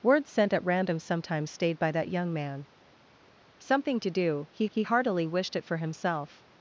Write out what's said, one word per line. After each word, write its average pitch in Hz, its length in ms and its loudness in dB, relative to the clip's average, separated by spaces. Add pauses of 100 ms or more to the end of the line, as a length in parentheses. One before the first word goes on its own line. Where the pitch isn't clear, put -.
Words 285 280 4
sent 208 200 2
at 190 120 2
random 180 340 2
sometimes 165 540 -4
stayed 170 260 0
by 160 140 0
that 160 180 -2
young 175 240 -2
man." 143 320 -6 (920)
Something 269 400 0
to 202 100 -2
do", 160 420 0
he - 160 0
he 220 140 -2
heartily 214 460 2
wished 180 280 -2
it 165 80 -2
for - 140 -2
himself. 160 680 -4 (180)